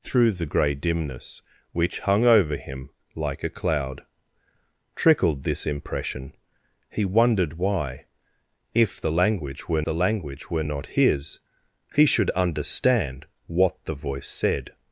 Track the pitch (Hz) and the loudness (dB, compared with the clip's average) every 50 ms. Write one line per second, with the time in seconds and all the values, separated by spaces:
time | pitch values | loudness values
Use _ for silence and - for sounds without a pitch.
0 | - - - 127 120 113 98 90 85 73 - 85 76 73 73 71 78 85 82 82 | -10 0 2 4 4 4 2 0 -4 0 0 0 2 2 0 -2 -2 0 0 0
1 | 80 69 64 58 - - - - _ _ _ _ _ _ _ - - - - - | -2 -4 -6 -8 -12 -14 -14 -16 _ _ _ _ _ _ _ -2 -2 -2 -2 -4
2 | - 101 98 107 120 120 117 107 87 76 73 67 - 67 67 67 67 69 _ _ | 0 0 2 4 4 6 6 4 4 2 -4 -6 -6 -8 -8 -8 -10 -12 _ _
3 | _ _ _ 80 76 73 69 - - 82 _ - - 90 78 73 67 67 67 69 | _ _ _ -6 -4 -4 -4 -4 -6 -6 _ -4 -2 0 0 0 -2 -4 -8 -12
4 | - _ _ _ _ _ _ _ _ _ _ _ _ _ _ _ _ _ _ - | -14 _ _ _ _ _ _ _ _ _ _ _ _ _ _ _ _ _ _ 2
5 | - 165 156 - - 82 76 67 65 78 73 - - 78 73 71 - - 78 69 | 4 4 4 6 2 0 0 0 -2 -4 -2 -2 -2 -2 -2 -4 -4 -6 -6 -4
6 | 67 - - 65 67 67 - _ _ _ _ _ _ _ _ _ _ _ - - | -4 -6 -8 -8 -10 -10 -14 _ _ _ _ _ _ _ _ _ _ _ -4 -2
7 | 104 92 95 110 117 123 117 98 90 76 80 82 90 98 101 87 73 65 64 - | -2 2 4 4 4 4 4 2 0 -2 -2 -4 -2 0 0 -2 -2 -4 -6 -12
8 | - _ _ _ _ _ _ _ _ _ _ _ _ _ _ 117 117 - - - | -16 _ _ _ _ _ _ _ _ _ _ _ _ _ _ 2 2 2 0 -4
9 | - 80 80 85 90 107 110 87 76 67 69 - - - 82 78 76 82 80 82 | -4 0 2 2 2 2 0 -2 -4 -8 -8 -10 -4 -2 0 0 0 0 0 0
10 | 90 98 113 104 80 73 69 - - - 85 80 76 73 73 71 71 - - 135 | 0 0 0 -2 -4 -8 -10 -10 -8 -4 -2 -2 0 0 -2 -4 -6 -4 0 2
11 | 139 113 78 71 71 - - - _ _ _ _ _ _ _ _ _ _ - - | 4 4 2 2 -2 -6 -8 -8 _ _ _ _ _ _ _ _ _ _ 2 4
12 | 156 147 - - 98 87 - 92 90 90 76 76 73 - - - - 127 127 110 | 4 4 4 2 0 0 2 2 0 0 0 -2 -4 -4 -4 0 2 2 2 2
13 | 78 65 65 65 - _ _ _ _ - 82 85 92 87 - _ _ - 78 69 | 0 -4 -6 -12 -16 _ _ _ _ -4 2 2 2 2 2 _ _ -8 -8 -4
14 | 73 71 67 69 - - - - - 104 85 69 65 - _ _ _ _ | -4 -4 -4 -4 -4 -6 -4 0 0 0 0 0 -4 -10 _ _ _ _